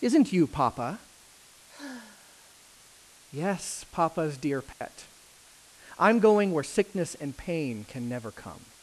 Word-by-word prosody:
Isn't 265 -3 +5
you, 170 -4 +5
papa?" - - -2 2.3
"Yes, 185 +5 -4
papa's 165 -3 -1
dear 140 -1 -3
pet; - - -14 0.9
I'm 215 +4 +6
going 210 -3 +6
where 150 -3 0
sickness 185 +4 -2
and 140 -3 -9
pain 140 - -5
can 120 0 -9
never 120 -4 -8
come. - - -16
165 Hz, 110 wpm, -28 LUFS, 140-195 Hz, 2.3 s, I'm